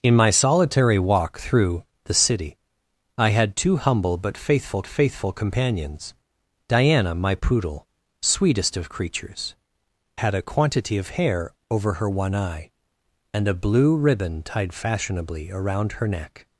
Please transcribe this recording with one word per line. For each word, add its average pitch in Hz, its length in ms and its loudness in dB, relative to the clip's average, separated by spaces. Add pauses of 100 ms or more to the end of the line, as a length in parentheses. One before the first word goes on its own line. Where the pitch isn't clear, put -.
In 120 120 6
my 113 160 6
solitary 135 640 4
walk 92 400 0
through, 92 460 0 (220)
the - 100 -2
city 92 420 0 (640)
I 110 100 4
had 107 260 2
two 180 220 2
humble 98 400 0
but 101 180 -6
faithful - 500 -2
faithful - 460 -2
companions. 98 840 -4 (540)
Diana, 120 480 4
my 95 220 0
poodle! 90 500 -2 (340)
sweetest - 560 0
of 87 120 -6
creatures! - 640 -8 (600)
Had 107 200 -2
a 95 80 -2
quantity 139 560 -2
of 95 120 -6
hair 98 440 -2 (160)
over 107 240 0
her 101 160 -2
one 98 240 -2
eye, 87 360 -6 (640)
and 104 160 0
a 98 60 2
blue 117 420 2
ribbon 98 460 0
tied 95 320 -4
fashionably 87 760 -4
around 98 420 -2
her - 140 -4
neck. 90 400 -6 (120)